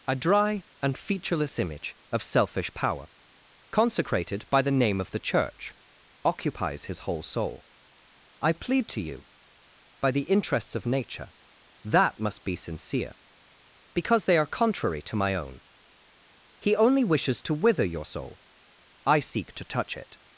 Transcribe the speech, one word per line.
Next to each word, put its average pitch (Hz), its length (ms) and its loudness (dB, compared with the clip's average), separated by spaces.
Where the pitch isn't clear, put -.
A 135 80 0
dry 202 480 2
and 135 160 0
featureless 170 640 -2
image 80 360 -4
of 117 120 -2
selfish - 500 0
power, 76 340 -4
consecrated 127 800 0
by 135 140 4
the 139 80 2
name 117 280 4
of 95 120 -4
the - 80 -4
church, - 560 -2
occupies 98 600 -2
his 92 160 -4
whole 82 200 -4
soul, 80 440 -4
I 160 100 2
plead 254 380 -2
to - 120 -4
you 73 240 -8
by 135 80 2
the 135 140 0
interests 170 500 0
of 113 140 -4
nature, - 460 -4
that 156 340 2
must 107 240 -4
be 92 120 -2
sincere, 85 580 -4
because 220 320 0
they 175 140 6
are - 180 -2
contrary 101 460 0
to - 120 -8
my 98 200 2
own. 67 260 -6
He 202 160 2
only 254 280 4
wishes 156 400 2
to 160 100 -2
wither 165 320 2
your 80 220 -4
soul, - 340 -8
I 151 140 4
seek 113 360 -4
to - 100 -10
touch - 320 -4
it. - 220 -16